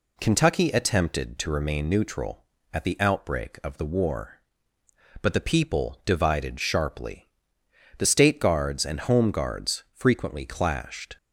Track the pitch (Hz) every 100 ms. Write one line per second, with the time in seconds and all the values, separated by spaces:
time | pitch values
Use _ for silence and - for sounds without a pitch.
0 | _ _ - 104 160 - 170 117 - 101
1 | 85 80 60 60 78 76 73 73 78 101
2 | 107 - 53 50 _ _ _ 80 92 -
3 | 101 98 - 65 55 - 76 - 76 90
4 | 87 60 55 - _ _ _ _ _ _
5 | _ - 104 90 - 165 151 76 58 -
6 | - 85 82 76 65 62 - 92 76 -
7 | 58 - _ _ _ _ _ _ _ -
8 | 95 - 147 151 95 80 71 69 71 82
9 | - 123 113 80 65 50 50 - _ _
10 | 127 117 85 73 67 - 87 69 - -
11 | - - _